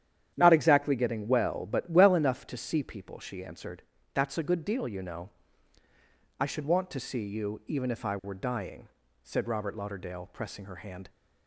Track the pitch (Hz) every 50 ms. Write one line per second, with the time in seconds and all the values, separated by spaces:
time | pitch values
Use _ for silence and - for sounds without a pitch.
0 | _ _ _ _ _ _ _ - 175 175 165 156 120 160 147 143 - - 139 113
1 | 123 110 113 110 104 110 127 120 104 85 80 90 92 101 110 110 - - 165 175
2 | 190 196 185 165 151 135 123 - - - - - - - - 156 131 - - 104
3 | - - - - - - 101 90 90 - 85 - - 98 90 87 _ _ _ _
4 | _ _ _ 143 139 - - 175 151 143 180 170 147 196 220 269 170 123 101 95
5 | 92 90 82 85 90 104 _ _ _ _ _ _ _ _ _ - _ _ _ _
6 | _ _ _ _ _ _ _ - 139 143 - - 143 147 170 185 185 - - 139
7 | - - - 120 104 101 101 110 107 104 107 104 _ - 160 139 127 127 117 -
8 | - 107 101 101 - 101 98 95 - 127 123 113 95 - - - 110 - _ _
9 | _ _ _ _ _ - - 135 101 117 113 107 101 101 82 104 101 101 101 92
10 | 87 90 90 87 90 - - - 110 104 - - 98 98 92 85 - 104 92 92
11 | 95 - _ _ _ _ _ _ _